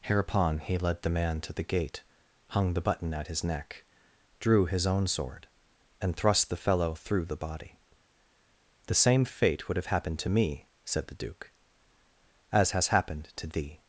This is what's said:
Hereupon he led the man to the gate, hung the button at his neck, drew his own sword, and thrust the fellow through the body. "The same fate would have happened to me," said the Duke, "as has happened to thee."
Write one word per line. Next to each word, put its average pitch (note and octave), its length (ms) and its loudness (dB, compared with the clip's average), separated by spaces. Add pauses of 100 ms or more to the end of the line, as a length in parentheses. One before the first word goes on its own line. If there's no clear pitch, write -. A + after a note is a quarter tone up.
Hereupon F#2+ 580 2
he F2+ 180 -2
led F2 240 0
the - 80 0
man E2 320 0
to - 120 -10
the - 100 -4
gate, E2+ 400 -4 (460)
hung F#2 240 2
the E2+ 80 0
button E2 320 -2
at D2+ 140 -6
his - 160 -6
neck, D2+ 420 -6 (540)
drew A2 260 4
his F2 200 -2
own F#2+ 220 2
sword, C2+ 400 -6 (540)
and F2+ 140 -2
thrust - 340 2
the F2 80 -4
fellow F2 380 0
through F2+ 300 -2
the D#2 120 -6
body. D#2 400 -10 (1080)
"The - 60 -2
same B2+ 300 6
fate F#2 440 2
would F2+ 100 -2
have F2+ 80 -4
happened F2 340 -2
to - 100 -4
me," F#2 400 2 (160)
said - 240 -4
the - 60 -14
Duke, - 380 -10 (1000)
"as G#2 200 4
has F#2 160 0
happened D#2+ 480 0
to - 100 -8
thee." D#2 320 -6 (100)